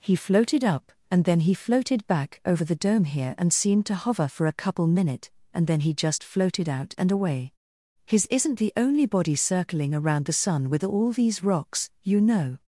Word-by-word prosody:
He 195 -2 +2
floated 220 - +2
up, 185 - -1 0.2
and 180 -2 +4
then 170 -2 +3
he 180 +4 +3
floated 245 +3 -1
back 155 -8 -2
over 175 -2 0
the 170 - -1
dome 200 +6 +2
here 140 -5 -4
and 175 -2 +2
seemed 205 +3 +3
to 210 - -3
hover 195 -5 -1
for 160 +4 -2
a - - +1
couple 180 +1 -2
minute, 165 -6 0 0.2
and 170 -2 0
then 160 -3 +1
he 160 +2 0
just 155 +1 -1
floated 185 -1 -1
out 135 -2 -5
and 185 0 +1
away. 150 -10 -2 0.5
His 215 -3 +3
isn't 260 +1 +1
the 215 -2 -1
only 275 +6 +3
body 180 - 0
circling 160 -2 0
around 150 -1 0
the 165 - -3
sun 150 -6 0
with 150 +3 -1
all 205 +5 0
these 225 -6 0
rocks, 190 -7 -1
you 200 +1 +1
know." 200 - +2
185 Hz, 200 wpm, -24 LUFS, 155-205 Hz, 0.5 s, and